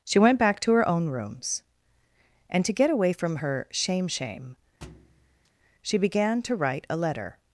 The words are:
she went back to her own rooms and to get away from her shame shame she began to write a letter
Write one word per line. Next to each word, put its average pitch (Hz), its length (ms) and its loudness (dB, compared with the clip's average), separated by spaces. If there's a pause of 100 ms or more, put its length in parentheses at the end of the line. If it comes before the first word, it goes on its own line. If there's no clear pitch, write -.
she - 160 2
went 240 200 6
back 208 220 4
to 226 120 2
her 233 140 4
own 170 200 0
rooms 123 540 -6 (880)
and 180 160 0
to 214 80 -2
get 269 160 4
away 196 240 2
from 165 240 -2
her 139 360 -4
shame 185 360 -2
shame 127 500 -10 (1300)
she - 160 -2
began 208 460 0
to 247 120 -4
write 143 340 -2
a 160 60 -2
letter 143 440 -4 (140)